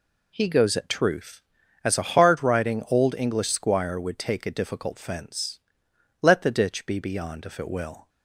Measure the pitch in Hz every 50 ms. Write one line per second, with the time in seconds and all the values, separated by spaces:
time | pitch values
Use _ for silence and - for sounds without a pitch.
0 | _ _ _ _ _ _ _ - 214 185 165 139 113 104 - - - _ - -
1 | 135 98 78 80 - - - - _ _ _ _ _ _ _ _ - 117 - -
2 | - - - 175 170 175 170 - 139 127 120 117 110 117 113 110 - - 123 123
3 | 131 131 123 - 127 120 113 110 101 - - - - 113 101 95 92 87 90 92
4 | 87 90 87 - - - 110 90 - 101 85 - 95 - 107 - - - - -
5 | - - 92 80 73 - - - - - - _ _ _ _ _ _ _ _ _
6 | _ _ _ _ - 160 180 180 - 143 117 - 104 92 - - - - 101 98
7 | - 95 95 95 85 82 80 80 - 90 - - 82 - 92 90 85 78 - -
8 | _ _ _ _